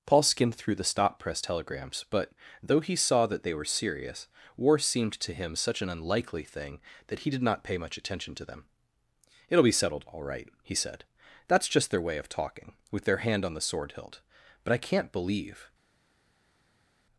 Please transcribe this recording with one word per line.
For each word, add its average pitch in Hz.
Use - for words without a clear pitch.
Paul 147
skimmed 120
through -
the 95
stop -
press 85
telegrams, -
but, -
though 143
he 165
saw 120
that 104
they 87
were 76
serious, 69
war 143
seemed 113
to -
him 82
such -
an 98
unlikely 87
thing 71
that 104
he -
did 135
not 113
pay 95
much 82
attention -
to -
them. -
"It'll 170
be 117
settled 76
all 78
right," 67
he -
said. -
"That's 185
just -
their 92
way 82
of 71
talking, -
with 104
their 98
hand 107
on 85
the 80
sword 73
hilt; -
but -
I 120
can't 190
believe 95